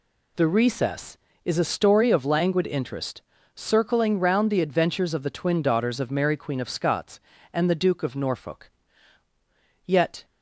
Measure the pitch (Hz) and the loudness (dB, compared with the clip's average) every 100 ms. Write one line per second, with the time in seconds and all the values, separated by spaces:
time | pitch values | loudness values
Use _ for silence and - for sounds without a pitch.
0 | _ _ _ - 160 196 240 - 113 80 | _ _ _ -2 2 4 2 2 -4 -4
1 | - - _ _ - 160 170 - 202 208 | -14 -20 _ _ -4 -2 -2 0 4 4
2 | 240 175 131 151 180 185 151 139 127 85 | 4 2 2 0 2 0 -2 -4 -4 -8
3 | - - _ _ _ - - 220 220 233 | -10 -14 _ _ _ -16 0 0 2 0
4 | 220 202 180 190 220 202 156 139 170 - | 2 2 2 2 2 0 0 2 0 0
5 | 180 151 139 - 180 175 139 117 120 120 | -2 -2 -4 -4 -2 0 2 2 0 -4
6 | 123 139 147 151 - 131 127 - 160 98 | -4 0 0 -2 -4 -6 -6 -4 -2 -2
7 | - - _ - - 170 175 165 185 175 | -4 -20 _ -20 -8 -2 0 2 2 0
8 | 143 135 135 127 - 71 - _ _ _ | -4 -4 -4 -4 -6 -14 -18 _ _ _
9 | _ _ _ _ _ _ _ _ - 180 | _ _ _ _ _ _ _ _ 0 2
10 | 170 - _ _ | 2 -4 _ _